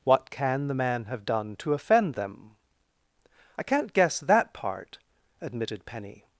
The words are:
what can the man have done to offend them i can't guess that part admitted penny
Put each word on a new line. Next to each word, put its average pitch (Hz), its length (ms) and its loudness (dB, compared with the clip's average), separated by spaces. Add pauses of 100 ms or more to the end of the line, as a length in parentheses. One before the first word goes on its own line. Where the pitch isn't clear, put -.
what - 280 4
can 135 380 -2
the 139 60 -4
man 123 320 -2
have 107 200 -8
done 107 320 -2
to 147 160 -2
offend 185 420 2
them 107 400 -8 (1040)
i - 40 -8
can't 269 320 -2
guess 175 260 4
that 196 320 2
part - 460 -6 (420)
admitted 113 460 -6
penny 107 400 -14 (140)